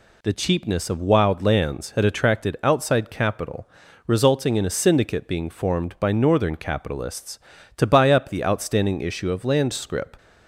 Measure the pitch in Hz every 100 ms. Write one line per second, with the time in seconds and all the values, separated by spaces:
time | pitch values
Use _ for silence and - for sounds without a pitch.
0 | _ _ 110 101 - 180 113 87 - 85
1 | 90 107 101 90 101 107 78 69 - -
2 | 104 - 120 107 101 - 123 143 - 123
3 | 104 - 110 - 82 - - _ - -
4 | - 113 135 135 139 110 95 - 180 156
5 | 110 90 - 85 82 - 95 87 87 -
6 | 104 107 135 165 90 78 - 71 - 69
7 | 62 - - - _ - - - 113 139
8 | 135 143 - 95 65 101 - 110 98 90
9 | 80 - 92 92 123 143 135 - - 73
10 | - - _ _